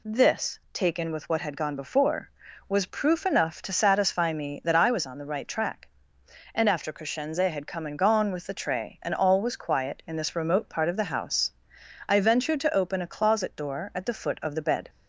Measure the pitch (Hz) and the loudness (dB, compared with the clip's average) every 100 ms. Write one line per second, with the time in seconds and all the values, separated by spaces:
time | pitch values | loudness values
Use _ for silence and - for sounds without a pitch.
0 | 214 220 226 - - - _ - 180 165 | -4 4 4 4 -6 -8 _ 0 0 0
1 | 165 156 - 160 160 143 151 143 135 269 | -4 -4 -2 -2 -2 -4 -4 -4 0 2
2 | 220 87 - _ - - - 196 190 - | 2 0 -6 _ -20 -20 -2 -2 -2 0
3 | 285 330 381 262 165 - - 185 208 196 | 0 2 2 2 2 -2 -6 2 4 4
4 | 190 - 165 156 143 143 165 165 208 226 | 2 0 0 0 -6 -4 2 4 4 2
5 | 135 131 143 147 - - 208 - - _ | -4 -8 -6 -6 -6 -4 -4 -6 -20 _
6 | _ _ _ - - - 220 170 - - | _ _ _ -20 -8 0 2 2 -2 -8
7 | 151 - 151 160 185 156 147 170 156 147 | -8 -6 -4 0 0 -2 -6 -8 -6 0
8 | 196 220 208 180 - 196 - 127 104 - | 4 4 2 -2 -6 -6 -2 -2 -4 -8
9 | - - 185 190 226 - - 143 131 - | -6 2 4 4 2 -6 -2 0 0 -8
10 | - 160 156 170 160 185 - - 160 190 | -6 -4 -4 -2 0 0 0 -2 0 0
11 | 180 135 85 - - _ _ - - - | -2 -4 -4 -4 -6 _ _ -20 -20 -16
12 | - 202 202 240 254 302 - 196 185 190 | 0 4 4 4 2 0 2 2 0 -2
13 | 175 - 214 220 202 - 147 139 202 190 | -4 0 2 2 -2 -4 -6 -4 -6 -4
14 | 190 226 151 139 156 147 151 131 - _ | -4 -2 -4 -2 -4 -2 0 -2 -4 _